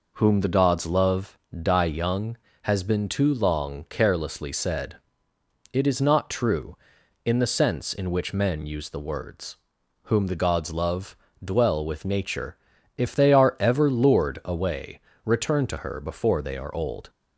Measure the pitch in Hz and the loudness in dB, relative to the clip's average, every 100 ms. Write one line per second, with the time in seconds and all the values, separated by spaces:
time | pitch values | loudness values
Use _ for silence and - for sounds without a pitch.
0 | _ - 107 104 95 95 92 85 82 90 | _ 2 4 4 2 4 4 2 0 2
1 | 95 95 95 _ _ 85 82 90 87 76 | 2 0 -4 _ _ -6 0 2 2 0
2 | 87 95 110 117 _ _ - 101 92 107 | -2 -2 -4 -10 _ _ -2 -2 0 -2
3 | 101 - 143 135 98 80 71 71 - - | -2 0 0 2 2 2 -2 -8 -12 0
4 | 110 87 78 - 73 - 92 78 67 - | 2 2 -2 -6 -8 -4 -4 -4 -6 -12
5 | _ _ _ _ _ _ _ 131 139 131 | _ _ _ _ _ _ _ 0 0 2
6 | 139 151 - - 117 80 - - _ _ | 2 2 0 -2 0 0 -4 -18 _ _
7 | _ _ - 120 123 - 139 82 - - | _ _ -2 0 0 2 0 0 -8 -6
8 | 92 87 - 98 101 78 76 76 - 73 | -2 -2 -2 -2 0 -2 -6 -8 -8 -10
9 | 73 71 65 - - - _ _ _ _ | -6 -6 -8 -14 -18 -18 _ _ _ _
10 | - 107 95 85 87 85 80 82 85 90 | 0 0 2 0 0 0 -2 -2 -2 -2
11 | 98 - _ _ 92 101 117 78 78 76 | -8 -18 _ _ -2 2 2 2 -4 -6
12 | 95 98 - - 64 - _ _ _ - | -2 -4 -4 -8 -8 -12 _ _ _ -6
13 | 123 - 143 139 131 - 104 127 147 123 | -2 4 6 8 6 4 0 2 2 4
14 | 139 110 71 67 - 85 92 71 - - | 4 4 2 -4 -6 -2 -2 -4 -8 -16
15 | _ _ - 117 - 147 127 76 67 64 | _ _ -2 0 2 0 0 -4 -6 -6
16 | 76 - 113 82 69 65 73 82 76 50 | -8 -2 0 0 -2 -8 -6 -4 -4 -6
17 | - _ _ | -12 _ _